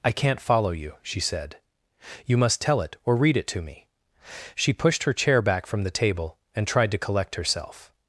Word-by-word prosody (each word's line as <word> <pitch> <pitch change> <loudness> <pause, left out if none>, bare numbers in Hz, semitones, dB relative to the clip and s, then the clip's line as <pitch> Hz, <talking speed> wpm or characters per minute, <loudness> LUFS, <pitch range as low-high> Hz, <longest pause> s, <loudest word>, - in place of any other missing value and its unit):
"I 125 - +3
can't 135 +2 0
follow 110 -5 +2
you," 75 -2 -9
she - - -6
said. - - -3 0.7
"You 125 - +2
must 120 -2 +3
tell 150 -5 +2
it, - - -9
or 120 - +4
read 150 +5 +4
it - - -3
to 90 - -4
me." 75 -4 -16 0.7
She - - +2
pushed 165 0 +2
her 140 - +1
chair 130 -3 +4
back 95 -3 0
from 105 -3 -4
the 95 - -3
table, 85 -8 -1 0.2
and 105 -1 -1
tried 110 0 +2
to 105 - 0
collect 100 -1 -3
herself. - - -3
110 Hz, 210 wpm, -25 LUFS, 95-125 Hz, 0.7 s, or